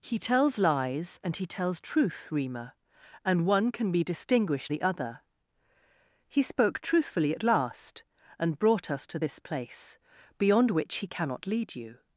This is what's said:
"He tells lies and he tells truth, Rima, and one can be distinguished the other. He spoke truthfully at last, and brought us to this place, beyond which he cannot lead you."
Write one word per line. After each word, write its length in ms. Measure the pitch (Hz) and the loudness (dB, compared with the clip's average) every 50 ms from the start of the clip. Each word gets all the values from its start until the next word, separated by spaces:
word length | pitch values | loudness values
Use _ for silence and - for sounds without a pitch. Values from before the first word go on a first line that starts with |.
"He 180 | - - 240 214 | -4 -4 -6 -4
tells 380 | - - 247 254 285 294 - | 0 2 2 4 4 2 2
lies 600 | 214 190 170 147 135 131 127 131 147 175 - - - - | 2 2 2 4 2 0 -2 -2 -6 -6 -8 -12 -8 -6
and 140 | 180 165 | -6 -4
he 80 | - 190 | -4 -6
tells 340 | - - - 180 180 180 - | -8 -4 -4 -2 -2 -2 -4
truth, 520 | - - - 311 277 170 - - - - | -10 -2 2 2 2 2 0 -6 -10 -4
Rima, 420 | 151 147 135 131 127 120 117 127 _ _ _ _ _ _ - - - - _ | -2 -2 -2 -2 -6 -8 -10 -12 _ _ _ _ _ _ -20 -20 -20 -6 _
and 220 | 185 185 175 165 | 0 2 2 4
one 260 | 180 202 196 214 240 | 4 4 4 2 0
can 200 | - - 233 190 | 0 0 -2 0
be 120 | 175 175 160 | 2 0 0
distinguished 720 | - 170 - - - 254 240 214 170 147 131 - - | 0 -4 -6 0 2 2 2 4 2 0 -2 -2 -4
the 140 | 147 151 | -4 -2
other. 380 | - 185 180 - 131 117 123 139 _ _ _ _ _ _ _ _ _ _ _ _ _ _ _ _ _ _ _ _ _ _ | -2 -2 -2 -2 -6 -8 -8 -12 _ _ _ _ _ _ _ _ _ _ _ _ _ _ _ _ _ _ _ _ _ _
He 140 | - 285 | 0 0
spoke 380 | 269 - - - 233 202 - - | 0 2 2 2 2 2 2 -2
truthfully 540 | - - - 339 294 - - 175 156 143 156 | -2 2 2 2 2 2 0 0 0 2 0
at 100 | - 220 | 0 2
last, 580 | 233 226 160 131 120 - - - - _ - - _ _ _ _ - - - | 2 4 4 2 -2 -6 -10 -10 -10 _ -14 -20 _ _ _ _ -20 -6 -2
and 200 | 165 170 151 - | -2 -2 0 2
brought 320 | 214 220 226 185 - - | 2 2 2 2 0 -4
us 160 | 147 139 - - | -6 -6 -6 -6
to 120 | - | -4
this 220 | 151 160 143 - - | -4 -4 -4 -4 -10
place, 580 | _ - 170 135 123 - - - - - - _ _ _ _ - - _ _ | _ -6 -6 -6 -6 -8 -10 -12 -10 -12 -14 _ _ _ _ -20 -20 _ _
beyond 340 | _ 202 196 202 226 247 240 | _ 4 4 6 6 4 4
which 260 | 185 160 - - - | 2 0 0 -2 -6
he 100 | - - | -8 -6
cannot 400 | 180 - - 170 139 127 - - | -8 -4 -4 -4 -4 -4 -6 -4
lead 280 | 190 214 233 220 - - | -4 -4 -4 -4 -6 -10
you." 240 | 127 117 110 113 _ _ _ _ | -12 -12 -12 -14 _ _ _ _